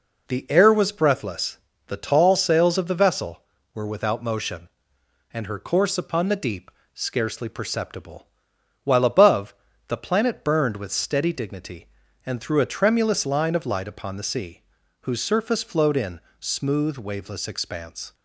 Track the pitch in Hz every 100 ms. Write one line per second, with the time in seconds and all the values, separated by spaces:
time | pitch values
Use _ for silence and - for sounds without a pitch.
0 | _ _ _ 131 - 147 214 214 190 -
1 | 151 131 101 85 - - _ _ - 101
2 | - 143 180 185 - 160 175 175 170 175
3 | 196 - 87 80 _ _ _ 113 107 104
4 | 110 110 117 110 - 85 85 _ _ _
5 | _ _ _ 117 101 101 - 180 196 -
6 | - 165 185 196 120 95 - _ _ -
7 | - 127 113 - 117 - 107 110 98 -
8 | 85 78 _ _ _ _ _ _ - 127
9 | 123 180 202 113 101 _ _ _ _ 117
10 | - - 233 - - 156 131 101 101 -
11 | - 143 165 165 107 95 - 87 _ _
12 | _ _ - 123 - 151 131 - 202 233
13 | 220 190 139 143 160 170 131 95 95 -
14 | 98 95 - 131 90 85 _ _ _ _
15 | - 120 - 220 226 226 - 160 151 147
16 | 98 85 _ _ - - 135 147 151 131
17 | 101 101 95 101 - 98 - 87 82 -
18 | - _